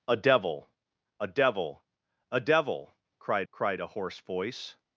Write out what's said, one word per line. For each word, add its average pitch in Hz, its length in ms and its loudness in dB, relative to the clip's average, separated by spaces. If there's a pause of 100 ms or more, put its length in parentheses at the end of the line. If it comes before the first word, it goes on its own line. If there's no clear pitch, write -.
'A 120 100 4
devil, 98 500 2 (520)
a 104 80 -2
devil, 95 560 0 (480)
a 127 80 0
devil!' 131 560 0 (240)
cried 101 320 -2
cried 98 280 -2
a 87 80 -6
hoarse 92 320 -8
voice. - 580 -8 (200)